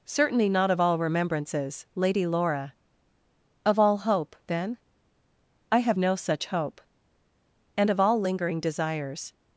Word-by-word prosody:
"Certainly 250 -8 +2
not 190 0 +3
of 180 - +1
all 175 -1 +4
remembrances, 160 -4 -2
Lady 185 +1 +1
Laura." 160 -5 -1 0.9
"Of 210 0 +4
all 210 -1 +5
hope, 200 -7 -1
then?" 180 +8 -3 0.9
"I 230 - +6
have 225 -6 +1
no 185 +1 +2
such 160 -4 -3
hope." - - -4 0.9
"And 205 +1 +3
of 200 -1 0
all 220 +4 +5
lingering 180 -3 -2
desires?" 155 -2 -4
185 Hz, 130 wpm, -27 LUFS, 160-205 Hz, 0.9 s, I